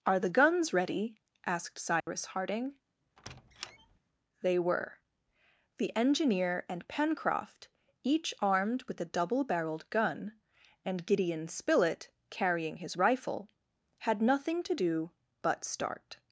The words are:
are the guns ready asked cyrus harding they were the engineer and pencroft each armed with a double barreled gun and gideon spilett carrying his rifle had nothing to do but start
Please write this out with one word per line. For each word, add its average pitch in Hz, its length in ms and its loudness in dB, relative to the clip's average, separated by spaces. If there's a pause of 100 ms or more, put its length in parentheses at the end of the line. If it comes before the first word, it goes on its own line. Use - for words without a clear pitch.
are 190 160 4
the 185 120 0
guns 320 420 4
ready 185 440 0 (280)
asked 175 340 -4
cyrus 170 540 -2
harding 214 440 -4 (1700)
they 180 160 2
were - 400 -2 (800)
the - 180 -4
engineer 220 720 2
and 175 220 -8
pencroft - 800 -2 (340)
each 311 380 0
armed 202 460 2
with - 140 -8
a 165 120 -6
double 208 320 0
barreled 160 460 -2
gun 208 420 -2 (540)
and 185 180 -4
gideon 170 440 0
spilett - 600 0 (200)
carrying 170 460 -2
his 165 200 -10
rifle 202 540 0 (500)
had 214 220 0
nothing 277 420 2
to 349 120 -2
do 170 360 0 (320)
but - 240 0
start - 520 -8 (140)